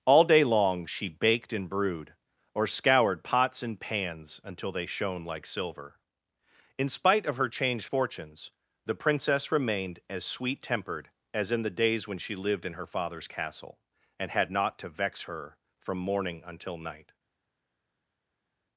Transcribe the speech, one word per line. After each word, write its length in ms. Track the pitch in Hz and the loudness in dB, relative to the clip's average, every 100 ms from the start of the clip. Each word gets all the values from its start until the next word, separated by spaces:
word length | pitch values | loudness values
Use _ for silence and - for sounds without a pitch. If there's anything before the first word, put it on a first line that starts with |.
All 200 | - 147 | 10 8
day 200 | 170 156 | 10 8
long 440 | 135 110 98 90 82 | 8 6 6 2 -4
she 200 | - 98 | -6 -8
baked 460 | 80 110 117 - | 2 4 4 0
and 160 | 107 90 | -4 -2
brewed, 440 | 98 98 82 76 _ _ _ _ | 0 0 -2 -8 _ _ _ _
or 100 | - | -2
scoured 580 | 107 - 131 131 110 87 | 0 2 4 6 4 0
pots 380 | - 127 127 - | 0 2 2 0
and 180 | 120 104 | -8 -6
pans 640 | - 107 92 80 76 - | -4 -4 -4 -8 -12 -14
until 280 | 101 90 101 | -12 -6 -4
they 160 | 90 85 | -4 -4
shone 380 | - 101 90 | -2 -2 -2
like 200 | 82 80 | -6 -8
silver. 540 | - - 90 78 73 _ _ _ _ _ _ _ _ - | -6 -4 -6 -8 -16 _ _ _ _ _ _ _ _ -4
In 100 | 135 | -4
spite 380 | - 180 214 170 | 2 4 4 0
of 100 | 131 | -2
her 140 | 131 | -2
changed 360 | - 131 120 | 0 -2 -2
fortunes, 680 | - 135 127 - 78 78 - _ _ _ - | -2 0 0 -4 -12 -14 -18 _ _ _ -6
the 80 | |
princess 560 | 110 156 147 - 139 - | 0 0 2 2 0 2
remained 480 | 156 123 104 95 85 _ | 0 2 -2 -4 -8 _
as 160 | 95 | -8
sweet 380 | - - 127 139 | -6 -4 -4 -6
tempered 480 | - 117 92 82 - _ _ | -4 -4 -2 -10 -10 _ _
as 160 | 110 98 | -4 0
in 140 | 117 | 0
the 60 | 110 | -2
days 360 | 87 113 113 104 | 0 0 0 -4
when 120 | 92 | -8
she 180 | - 95 | -6 -4
lived 280 | 101 98 | 0 0
in 100 | 90 | -4
her 120 | 85 87 | -8 -6
father's 400 | 98 85 85 - | -4 -4 -6 -10
castle 540 | - 80 - - - _ _ _ _ | -8 -8 -8 -16 -20 _ _ _ _
and 100 | 95 | -4
had 220 | 107 90 | 0 0
naught 280 | 98 101 - | 0 0 -2
to 100 | 90 | -12
vex 340 | 80 98 - | -4 -4 -4
her 320 | - 82 73 _ _ _ | -10 -10 -12 _ _ _
from 200 | - 92 | -6 -4
morning 460 | 92 101 92 82 87 | 0 0 -2 -8 -14
until 300 | 85 95 85 | -12 -10 -8
night. 380 | 82 76 78 _ _ _ _ _ _ _ _ _ _ _ _ _ _ _ _ | -10 -12 -20 _ _ _ _ _ _ _ _ _ _ _ _ _ _ _ _